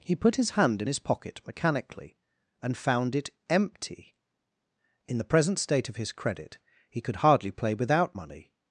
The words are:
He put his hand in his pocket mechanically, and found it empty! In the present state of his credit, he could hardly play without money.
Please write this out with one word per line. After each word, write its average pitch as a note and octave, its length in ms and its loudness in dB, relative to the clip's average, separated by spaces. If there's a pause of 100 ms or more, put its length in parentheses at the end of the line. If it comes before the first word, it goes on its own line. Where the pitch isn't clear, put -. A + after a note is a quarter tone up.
He F3 120 0
put A3+ 200 2
his A#3 160 0
hand A#2 300 2
in G#2+ 80 -2
his C#3+ 120 -4
pocket - 460 -4
mechanically, - 720 -4 (480)
and B2 140 -2
found B2 380 2
it C#3 160 -4 (180)
empty! - 640 -2 (920)
In B2 100 -2
the A2+ 140 -2
present E3 280 2
state C3+ 300 0
of A2 80 -10
his A2 160 -6
credit, - 440 -6 (320)
he A#2+ 120 -6
could A2 160 -6
hardly B2 340 4
play G#2+ 240 -2
without C#3 420 0
money. D2+ 380 -14 (180)